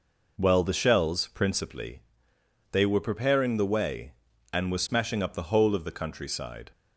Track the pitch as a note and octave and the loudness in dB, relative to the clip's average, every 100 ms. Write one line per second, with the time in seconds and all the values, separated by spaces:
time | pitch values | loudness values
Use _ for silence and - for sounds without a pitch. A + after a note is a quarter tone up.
0 | _ _ _ - F#2+ F#2 F2+ F#2 B2+ G#2+ | _ _ _ 0 4 4 4 0 4 4
1 | D#2+ F2 - - G2 - - B1+ A1+ A#1+ | 4 -2 -6 -2 -2 -2 -8 -10 -12 -12
2 | _ _ _ _ _ _ _ F#2+ G2+ G2+ | _ _ _ _ _ _ _ 2 4 2
3 | A2+ G2 C3+ C#3 B2+ A2+ G2 G#2+ E2+ A#1+ | 0 -2 0 2 2 0 0 0 -2 -6
4 | B1+ _ _ _ _ F2+ F#2 F2+ - A#2+ | -12 _ _ _ _ -4 -2 -2 -2 -2
5 | A2+ G#2+ F2+ - E2 A2 A2 G2+ D#2+ - | -2 -4 -4 -6 0 4 4 2 -4 -6
6 | D#2+ D2+ C#2+ - B1+ A1+ A1+ _ _ | -8 -8 -10 -8 -10 -12 -16 _ _